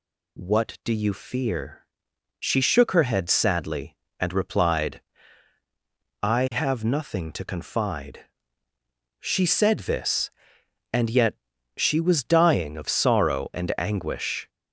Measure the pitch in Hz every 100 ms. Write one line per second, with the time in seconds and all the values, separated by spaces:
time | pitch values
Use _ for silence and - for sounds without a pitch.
0 | _ _ _ - 90 104 113 - - 110
1 | 104 95 - 127 123 82 71 - _ _
2 | _ _ _ _ - 131 - - 233 180
3 | 127 104 90 - 104 87 78 76 67 _
4 | _ _ 90 92 - 101 87 80 76 -
5 | _ _ - - _ _ _ _ _ _
6 | _ _ 104 120 127 117 147 127 110 139
7 | 147 98 82 - 95 90 - 113 104 78
8 | 69 67 - _ _ _ _ _ _ _
9 | _ _ - - 180 - 214 151 92 69
10 | - - - _ _ _ _ _ _ 123
11 | 113 120 113 - _ _ _ - - 156
12 | 165 160 - 165 170 110 76 76 76 -
13 | 131 113 82 69 69 - 87 - 92 101
14 | 78 69 - - - _ _